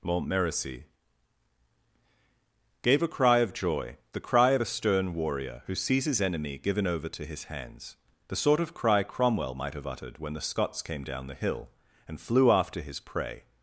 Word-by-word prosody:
Montmorency 85 -7 -1 2.0
gave 140 +6 +5
a - - +3
cry 125 -6 +5
of 120 -5 +1
joy, - - -3 0.2
the - - -4
cry 125 +2 +5
of 135 -3 +3
a - - +1
stern 100 -6 +1
warrior 70 -5 -4
who 95 - -4
sees 130 +9 +1
his 135 -8 +2
enemy 75 -7 -1
given 100 +4 0
over 85 -3 -2
to 75 - -8
his 75 -1 -8
hands, - - -10 0.3
the - - -5
sort 150 +2 +4
of 170 - -3
cry 105 -4 +3
Cromwell 110 - 0
might 70 +1 -5
have 75 -2 -9
uttered 65 +3 -9
when 75 -1 -6
the 75 - -8
Scots - - -1
came 75 -4 -7
down 65 -1 -7
the 70 - -10
hill, - - -3 0.4
and 80 - -10
flew 130 +1 +5
after 85 -3 +3
his 70 -3 -8
prey. - - -6
90 Hz, 180 wpm, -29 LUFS, 75-120 Hz, 2.0 s, gave